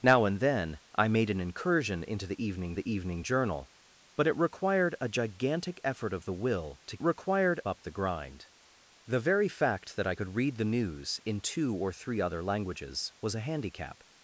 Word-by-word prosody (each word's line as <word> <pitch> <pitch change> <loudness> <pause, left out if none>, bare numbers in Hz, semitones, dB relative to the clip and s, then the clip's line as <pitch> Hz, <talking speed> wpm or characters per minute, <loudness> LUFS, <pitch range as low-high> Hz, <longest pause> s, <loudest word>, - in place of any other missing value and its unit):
Now 125 -3 +10
and 100 -1 +1
then 125 - +2 0.2
I 105 +2 +6
made 110 0 +4
an 100 -2 +1
incursion 100 - +1
into 100 +1 -5
the 100 +3 -5
Evening 90 -5 -4
the 85 - -4
Evening 90 -4 -3
Journal. 125 - 0 0.5
But 150 - +4
it 160 - +4
required 180 +2 +3
a 125 - -1
gigantic 130 - -1
effort 125 -5 -2
of 90 -3 -4
the 95 - -4
will 90 - -2
to - - -8
required 180 +2 +3
up 95 - -4
the - - -9
grind. 85 -8 -4 0.6
The 125 +2 +1
very 195 - +4
fact - - 0
that - - -1
I - - +1
could 100 0 -6
read 135 +2 +2
the 110 - 0
news 105 -11 0
in 105 -2 -2
two 140 - 0
or 95 +1 -1
three 110 +4 -4
other 90 -2 -1
languages 90 -9 -2
was 110 0 -1
a 110 - -3
handicap. 155 +4 -6
110 Hz, 190 wpm, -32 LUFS, 95-135 Hz, 0.6 s, Now